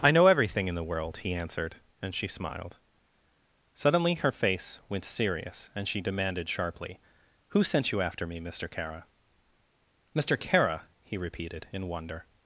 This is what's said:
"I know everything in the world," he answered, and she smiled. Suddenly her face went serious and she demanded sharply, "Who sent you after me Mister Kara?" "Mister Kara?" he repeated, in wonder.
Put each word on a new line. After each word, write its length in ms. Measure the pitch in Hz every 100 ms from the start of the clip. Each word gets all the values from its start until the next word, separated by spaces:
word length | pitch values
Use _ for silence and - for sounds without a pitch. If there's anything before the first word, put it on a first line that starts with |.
"I 80 | 139
know 140 | 165
everything 420 | 185 165 110 107 95
in 60 |
the 160 | 87 82
world," 280 | 82 80 -
he 140 | 95
answered, 440 | 87 85 - 80 - _ _
and 140 | 95
she 120 | - 98
smiled. 520 | - 78 82 87 - _ _ _ _ _ _ _ _ _
Suddenly 400 | - 147 170 170
her 160 | 170 139
face 480 | - 104 92 - - _
went 160 | 98
serious 640 | - - 107 85 - - -
and 120 | 101 95
she 140 | 104
demanded 480 | 95 95 95 90 85
sharply, 500 | - 87 - 85 92 _ _ _ _ _
"Who 140 | 202
sent 280 | 208 151 120
you 100 | 101
after 240 | 90 -
me 140 | 85 85
Mister 280 | 85 - 87
Kara?" 380 | - 80 80 - _ _ _ _ _ _ _ _ _ _
"Mister 220 | 156 - 139
Kara?" 500 | - 185 110 78 - _
he 160 | _ 101
repeated, 480 | 87 - 82 80 -
in 160 | 98 92
wonder. 380 | 85 82 82 - _